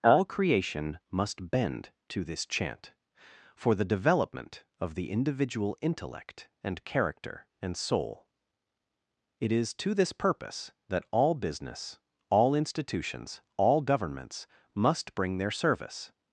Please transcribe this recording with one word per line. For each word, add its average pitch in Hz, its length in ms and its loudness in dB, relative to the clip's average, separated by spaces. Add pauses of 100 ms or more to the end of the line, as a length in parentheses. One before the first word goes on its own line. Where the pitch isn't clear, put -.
All 143 220 8
creation 90 720 0 (140)
must 92 400 -2
bend 76 400 -2 (180)
to 98 140 -4
this 80 240 -8
chant - 460 -6 (600)
for 113 200 2
the 98 100 0
development 101 760 0 (160)
of 82 160 -4
the 90 160 -4
individual 127 680 -2
intellect - 720 -6 (140)
and 98 200 -4
character - 640 -4 (160)
and 92 160 -4
soul. 65 480 -2 (1120)
It 110 120 0
is 117 240 0
to - 180 -2
this 196 180 2
purpose - 600 -2 (180)
that 92 220 0
all 147 240 4
business, 76 640 -6 (320)
all 120 240 6
institutions, - 840 -4 (160)
all 127 240 4
governments 87 680 -2 (260)
must 123 420 0
bring 92 220 0
their 98 140 0
service. - 600 -2 (200)